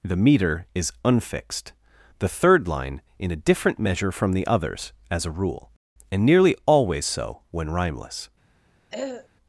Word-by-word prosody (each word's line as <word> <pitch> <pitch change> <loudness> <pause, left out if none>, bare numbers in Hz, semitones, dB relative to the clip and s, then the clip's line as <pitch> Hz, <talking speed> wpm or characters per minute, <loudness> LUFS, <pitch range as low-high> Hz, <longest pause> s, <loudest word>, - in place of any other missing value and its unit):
The 95 -3 -3
meter 95 - +4
is 90 -4 -2
unfixed, 120 -3 -1 0.5
the - - 0
third 185 +1 +5
line 70 -4 -6 0.2
in 90 - -5
a 85 - -4
different 180 - +1
measure 100 -2 -1
from 100 +1 -1
the 95 0 -1
others, - - -2 0.2
as 85 0 -2
a - - -5
rule, 95 +4 -6 0.4
and 100 +3 0
nearly 180 +7 +7
always 135 - +4
so - - -4
when 80 -2 -6
rhymeless. 85 -1 -5
95 Hz, 145 wpm, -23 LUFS, 85-120 Hz, 0.5 s, nearly